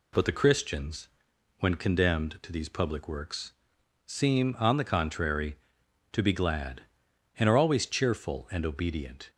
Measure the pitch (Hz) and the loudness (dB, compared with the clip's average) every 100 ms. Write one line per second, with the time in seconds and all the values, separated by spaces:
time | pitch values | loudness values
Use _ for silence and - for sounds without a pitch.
0 | _ - 92 87 143 143 - 76 73 80 | _ 0 0 4 4 4 0 -6 -6 -10
1 | - _ _ _ _ _ 95 87 101 90 | -16 _ _ _ _ _ 0 0 0 4
2 | 90 82 78 - - 85 78 - 82 76 | 4 2 -2 -8 -10 -8 -6 -4 -4 -4
3 | - 73 76 - - _ _ _ _ _ | -8 -10 -8 -10 -12 _ _ _ _ _
4 | - - 139 131 131 127 113 143 123 90 | -14 -2 0 2 0 2 2 2 0 0
5 | 80 - 80 76 76 - _ _ _ _ | 0 -2 -2 -2 -4 -8 _ _ _ _
6 | _ - 98 90 87 78 67 64 - _ | _ 0 0 2 0 -2 -6 -12 -20 _
7 | _ _ _ - 107 120 160 135 - - | _ _ _ 0 4 6 4 2 0 0
8 | 131 107 - 67 - 90 80 73 87 80 | 0 0 -4 -8 -6 -2 -2 -2 -4 -4
9 | 65 65 - | -8 -14 -20